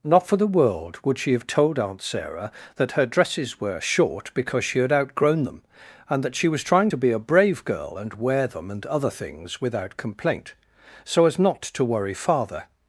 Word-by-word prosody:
Not 175 +4 +6
for 205 - +3
the 210 +1 +2
world 105 - +1
would 135 -1 0
she 135 - +1
have 120 -1 0
told 150 +4 +2
Aunt 95 -6 -3
Sarah - - -6 0.3
that - - 0
her - - +3
dresses - - 0
were - - -4
short - - 0
because - - -1
she - - 0
had 125 +2 +1
outgrown 145 +2 +3
them, 125 - -7 0.5
and 135 -1 0
that - - -4
she 175 - +2
was 155 -4 0
trying 185 +4 +4
to 175 - -1
be 125 0 +3
a 115 - +1
brave 180 - +4
girl - - -6
and 105 +3 -9
wear 130 +4 +1
them 120 -7 -9
and 100 0 -9
other 145 -3 -1
things 85 +5 -10
without 120 -6 -4
complaint, 105 -3 -4 0.5
so 170 - +5
as 165 +2 +2
not 185 -2 +3
to 135 - -2
worry 105 -5 -2
father. - - -1
135 Hz, 205 wpm, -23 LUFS, 110-160 Hz, 0.5 s, Not